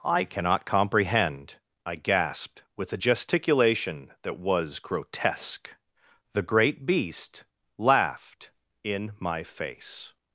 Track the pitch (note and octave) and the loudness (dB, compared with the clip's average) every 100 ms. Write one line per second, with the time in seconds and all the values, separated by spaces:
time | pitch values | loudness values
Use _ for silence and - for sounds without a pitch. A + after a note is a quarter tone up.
0 | - F2 F#2 F#2+ F2 F#2+ - G2 G2+ A2 | 0 0 -2 -2 2 2 2 2 4 2
1 | F#2 A2+ E2+ C#2 C#2 - _ _ F2 E2+ | 4 2 2 -2 -14 -20 _ _ -12 -6
2 | - F#2+ D#2+ C2+ - - _ - F#2+ G2+ | 0 2 2 -6 -14 -16 _ -10 -6 -2
3 | A#2+ A#2+ - F3 E3 C#3 A#2 A#2 F#2+ D2+ | 0 0 0 0 2 4 4 4 -4 -8
4 | C2+ _ F#2+ - F#2 F2+ D#2+ - - F2+ | -14 _ -8 -4 0 0 0 -8 -6 -6
5 | C#2 - G#2 - - - - - _ _ | -6 -2 -2 -2 -8 -8 -12 -20 _ _
6 | _ _ _ G#2 E2+ A2 A#2 D3 C#3 F#3 | _ _ _ -6 2 4 4 0 -2 0
7 | F2+ - - - _ _ _ - A2+ C3+ | -2 -8 -16 -18 _ _ _ -2 4 4
8 | F2 - - _ - _ _ _ G#2+ G2+ | 4 -4 -18 _ -20 _ _ _ -6 -4
9 | G#2+ G#2 F2+ E2 D#2+ - C#2+ A#1+ - - | -6 -6 -4 -4 -8 -8 -8 -8 -14 -14
10 | - _ _ | -18 _ _